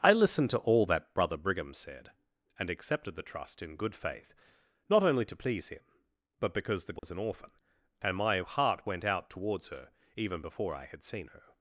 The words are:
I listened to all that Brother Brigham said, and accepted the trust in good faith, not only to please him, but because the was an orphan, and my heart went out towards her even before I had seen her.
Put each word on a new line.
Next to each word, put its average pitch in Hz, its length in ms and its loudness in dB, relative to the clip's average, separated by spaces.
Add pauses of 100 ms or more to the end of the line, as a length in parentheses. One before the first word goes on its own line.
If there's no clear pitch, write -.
I 202 100 10
listened 196 360 4
to 123 80 0
all 113 300 4
that 82 260 0
Brother 82 240 2
Brigham 78 380 -2
said, 67 340 -12 (480)
and 90 140 -4
accepted 101 420 -6
the 80 80 -10
trust - 400 -10
in 78 140 -12
good 104 180 -4
faith, - 400 -10 (560)
not 208 140 6
only 135 220 4
to - 100 -10
please 113 340 -4
him, - 140 -14 (560)
but 104 160 -4
because 101 300 -2
the - 100 -10
was - 160 -12
an 87 80 -6
orphan, 107 320 -6 (500)
and 92 160 0
my 101 220 2
heart 98 480 0
went 92 180 -4
out 95 240 0
towards 98 400 -4
her 78 220 -14 (260)
even 92 240 -4
before 82 340 -4
I 67 120 -10
had - 160 -14
seen 92 260 -6
her. - 320 -20